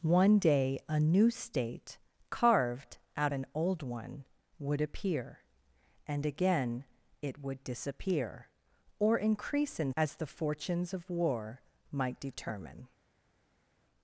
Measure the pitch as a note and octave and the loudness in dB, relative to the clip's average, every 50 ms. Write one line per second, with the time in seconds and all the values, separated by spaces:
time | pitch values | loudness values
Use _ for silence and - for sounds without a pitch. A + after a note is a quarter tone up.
0 | - D#3 E3+ F3+ F#3+ G#3 G#3+ G3+ - E3 D3 C#3 C3 C3 C3+ - _ - D#3 D3+ | 2 4 4 6 8 8 6 6 6 6 6 6 4 2 0 -4 _ -2 2 2
1 | D3+ D#3 E3+ G3 A3 A#3 A#3 - - - - C3+ A#2+ A#2 B2 C#3+ _ - - - | 4 6 6 6 6 6 4 0 -12 -4 -2 -2 -2 -2 -6 -10 _ -16 -20 -20
2 | _ _ _ _ _ _ - - A#3 A#3+ A3 D#3 B2 A#2+ A#2+ C3 - _ - - | _ _ _ _ _ _ -2 2 4 6 6 6 4 2 -2 -4 -8 _ -20 -20
3 | _ _ _ - D3 C#3+ C#3 C3+ C3 - _ D#3 D#3+ F#3 F#3+ D#3+ D3 B2 A#2+ A#2 | _ _ _ -2 0 0 0 -2 -6 -4 _ -2 0 0 -2 -2 -4 -6 -6 -6
4 | A2+ G#2+ G#2 C#3 C3 _ _ _ _ _ _ - D3 C#3 D3 C#3 D3+ D3 - - | -8 -10 -12 -12 -14 _ _ _ _ _ _ -8 -4 -4 -2 -2 -2 -4 -4 -6
5 | - G3 E3+ C3 A#2+ C3+ D#3+ - _ _ _ _ _ _ _ _ _ _ _ _ | -4 -2 -2 -2 -4 -8 -14 -20 _ _ _ _ _ _ _ _ _ _ _ _
6 | _ - D3 C#3+ C#3+ D3+ C#3+ - F3+ F#3+ F3+ D3+ B2+ A#2+ A#2 B2 C#3 _ _ _ | _ -6 -4 -2 -2 -4 -2 0 2 2 2 2 0 -2 -4 -6 -8 _ _ _
7 | _ _ - _ - C#3+ - D3 C#3 C3+ C3+ C3+ _ C#3 B2 - - C#3+ C#3 - | _ _ -14 _ -8 -6 -6 -6 -6 -6 -6 -6 _ -8 -8 -4 -6 -8 -6 -4
8 | - F#3+ F#3 D3+ A#2+ G2+ - - - _ _ _ _ _ _ _ _ - _ _ | -2 -2 0 0 -2 -4 -8 -14 -18 _ _ _ _ _ _ _ _ -20 _ _
9 | G#3 G#3+ A3+ - - G#3+ A3 - - - - C#4+ D4 - - - D3+ C3+ C3 - | 2 2 2 2 2 0 0 -2 -2 -2 0 0 0 -2 -2 -2 -2 -2 0 0
10 | D#3 D3+ - - D#3+ - - - D#3+ D3+ D3+ - - - F3 F3 F3+ E3+ - F3+ | -2 -2 -2 -8 -8 -8 -4 -4 -2 -2 -2 -4 -4 -2 -2 -2 -2 -2 -6 -8
11 | E3+ - F3 E3+ E3+ D#3 B2 A2+ G#2+ G#2+ A#2+ - _ _ _ _ _ - - C#3 | -6 -6 -2 0 0 0 0 0 -4 -8 -12 -14 _ _ _ _ _ -8 -4 -2
12 | C3 C3 C3 _ - C#3 - - - - A2 G2+ F2+ C2+ C2+ - C3 - _ _ | -2 -2 -4 _ -10 -10 -10 -8 -8 -8 -8 -8 -10 -12 -14 -16 -18 -20 _ _
13 | _ _ _ _ _ _ _ _ _ _ _ _ _ _ _ _ _ _ _ _ | _ _ _ _ _ _ _ _ _ _ _ _ _ _ _ _ _ _ _ _